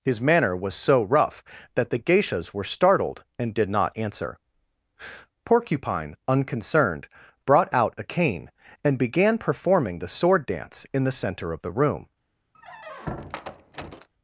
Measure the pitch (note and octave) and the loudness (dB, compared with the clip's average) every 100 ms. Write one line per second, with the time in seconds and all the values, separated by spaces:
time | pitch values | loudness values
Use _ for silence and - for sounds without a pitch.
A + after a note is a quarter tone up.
0 | C#3 A2 C3+ E3+ A2+ F2+ F#2+ - - C3+ | -2 0 2 4 2 -2 -4 -2 4 4
1 | G2 D3 B2 - - - - - A#2+ B2 | 4 2 2 -4 -20 -20 -6 -4 -2 -2
2 | - F#3 - F#2 E2+ G2+ F#2+ - F3+ F3+ | 2 2 2 -4 -4 -8 -6 2 2 4
3 | E2 C2 _ - A#2 G#2+ G2+ G#2 F2 - | 0 -6 _ -6 -4 -2 0 0 -2 -2
4 | A2 - C#2+ A#1+ _ _ _ _ _ _ | -8 -6 -10 -10 _ _ _ _ _ _
5 | - - - _ - A#3 A#3 D3 - F2+ | -20 -20 -20 _ 2 2 4 -4 -2 -6
6 | D#2 - - C3 C3+ B2 - D#3+ A#2 D2+ | -6 -8 0 0 2 -6 0 2 2 -2
7 | - - - _ - D3 F#3+ B2+ G#2+ - | -10 -20 -20 _ 4 4 4 2 0 -2
8 | G#2+ - E3 E2 B1+ _ - - D3 C3 | -8 -2 0 -2 -10 _ -20 -2 0 2
9 | B2 D#3 G#3 A3+ - C#3 E3 F#3+ G#2+ F2 | 0 4 2 2 -2 -2 2 2 2 -4
10 | F2 - F3 F#3+ C3 E2 A1 - - C3+ | -8 0 4 4 0 -6 -6 -14 -4 -2
11 | C3 C3 G#2+ F#2 E2+ D#2+ F2 F#2+ C#3+ D#2+ | 0 -2 -4 -4 -6 -6 -6 0 0 0
12 | - _ _ _ _ _ A5+ A5+ D#5+ C5+ | -10 _ _ _ _ _ -20 -18 -16 -12
13 | - - - - - - _ - - - | -10 -10 -12 -16 -16 -20 _ -18 -16 -18
14 | - _ | -20 _